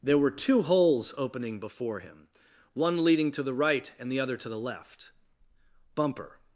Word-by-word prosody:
There 145 +2 +4
were 140 -1 +3
two 255 -5 +4
holes 175 - +4
opening 125 -5 -6
before 110 0 -7
him, 80 -5 -21 0.5
one 165 +4 +1
leading 160 -2 +4
to 145 - -4
the 135 -1 -4
right 145 0 +1
and 125 - -8
the 135 - -1
other 130 -1 -2
to 115 - -9
the 110 -1 -7
left. 125 +2 -11 0.8
Bumper 150 -3 -4
135 Hz, 175 wpm, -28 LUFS, 120-155 Hz, 0.8 s, There